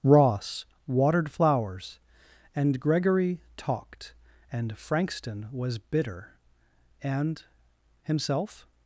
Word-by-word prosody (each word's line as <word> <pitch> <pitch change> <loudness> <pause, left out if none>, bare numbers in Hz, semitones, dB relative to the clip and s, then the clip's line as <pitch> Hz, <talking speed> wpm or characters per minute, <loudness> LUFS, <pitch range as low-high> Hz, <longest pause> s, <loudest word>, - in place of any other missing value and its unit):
Ross 135 -7 +6 0.2
watered 150 +5 +4
flowers 125 - +1 0.6
and 140 -2 +2
Gregory 180 +4 +3 0.2
talked - - -6 0.4
and 115 -3 -4
Frankston 120 - -3
was 125 -2 -3
bitter 110 - -4 0.7
and... 145 +3 -2 0.6
himself? 150 - -2
140 Hz, 80 wpm, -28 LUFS, 120-155 Hz, 0.7 s, Ross